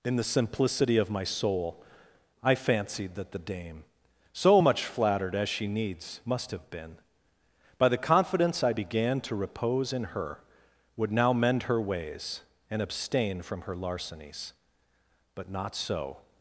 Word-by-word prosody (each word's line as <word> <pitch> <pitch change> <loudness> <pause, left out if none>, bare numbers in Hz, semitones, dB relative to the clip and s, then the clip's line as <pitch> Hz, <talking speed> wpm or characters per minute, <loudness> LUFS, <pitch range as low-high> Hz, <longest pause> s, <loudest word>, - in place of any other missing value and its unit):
In 125 +1 0
the 120 - +1
simplicity 120 +1 +2
of 110 -1 +3
my 100 -2 -3
soul, 95 -2 -2 0.6
I 130 +2 +5
fancied 105 -7 -1
that 100 -1 -9
the 100 - -7
dame, 85 -3 -10 0.5
so 195 +2 +8
much 185 - +5
flattered 100 -5 0
as 100 0 0
she 105 0 -2
needs 100 -5 -5
must 125 +1 -3
have - - -10
been, 80 -1 -12 0.8
by 130 - +7
the 125 - +2
confidence 175 0 +3
I 120 -2 +4
began 115 +5 0
to 115 - -6
repose 120 +6 -2
in 125 -3 -2
her, - - -7 0.6
would 110 -2 -1
now 120 +2 +5
mend 120 0 +3
her 120 -2 +1
ways, 95 -7 -5 0.3
and 110 0 -2
abstain 105 -4 -2
from 95 0 -8
her 95 -4 -7
larcenies. 90 -5 -7 0.8
But 95 -1 -11
not 95 +1 -6
so. 70 0 -4
110 Hz, 155 wpm, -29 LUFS, 95-125 Hz, 0.8 s, so